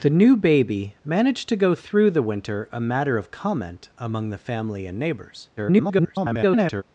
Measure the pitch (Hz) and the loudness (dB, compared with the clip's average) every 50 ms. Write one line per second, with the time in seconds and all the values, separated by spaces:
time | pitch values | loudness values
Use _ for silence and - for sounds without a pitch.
0 | - 143 151 165 - 247 269 214 185 165 151 143 123 98 104 98 101 101 - _ | 2 4 4 6 6 6 6 4 4 4 4 4 4 2 -2 -4 -6 -8 -12 _
1 | _ 147 160 196 240 269 254 - - - 233 190 196 185 170 - - - - 208 | _ -4 -2 0 0 0 -2 -2 -4 -4 -2 0 2 0 0 -2 -4 -2 2 4
2 | 214 208 170 156 120 107 104 101 - - 104 101 107 _ - 120 117 117 123 135 | 4 4 4 2 0 0 -4 -4 -6 -6 -6 -6 -6 _ -8 -6 -4 -2 -2 -2
3 | 147 143 123 110 95 _ - - - 202 208 139 95 87 87 87 - _ _ - | 0 0 -2 -2 -4 _ -16 -8 -6 -4 -4 -4 -6 -8 -12 -16 -20 _ _ -10
4 | 123 113 110 110 110 107 104 98 _ - 120 110 110 110 104 98 95 90 90 104 | -8 -6 -6 -4 -6 -6 -8 -8 _ -8 -6 -6 -6 -6 -6 -8 -8 -10 -8 -6
5 | 143 170 151 101 - - - - - _ _ - 104 101 180 214 - 196 185 190 | -6 -6 -6 -8 -12 -20 -20 -20 -20 _ _ -6 0 4 4 4 2 2 0 0
6 | 165 - _ 190 185 147 117 117 110 196 180 233 196 165 110 98 - _ | 0 0 _ -6 -4 -2 -2 0 2 2 2 2 2 0 -2 -6 -8 _